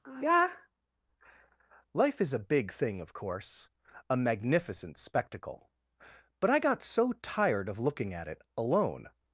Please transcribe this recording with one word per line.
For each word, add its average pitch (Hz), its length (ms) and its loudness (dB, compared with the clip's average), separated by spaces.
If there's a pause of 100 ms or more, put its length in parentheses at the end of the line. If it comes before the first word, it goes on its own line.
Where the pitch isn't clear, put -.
(180)
yeah 339 320 4 (1400)
Life 269 280 2
is 156 120 2
a 123 60 0
big 110 340 2
thing, 104 300 -2
of 80 100 -14
course; - 560 -8 (400)
a 131 80 2
magnificent 117 800 0
spectacle; - 760 -6 (720)
but 190 80 4
I 269 100 4
got 285 240 0
so 240 380 2
tired 113 480 0
of 101 100 -6
looking 117 360 -2
at 82 140 -8
it 80 120 -10 (160)
alone! 120 520 0 (260)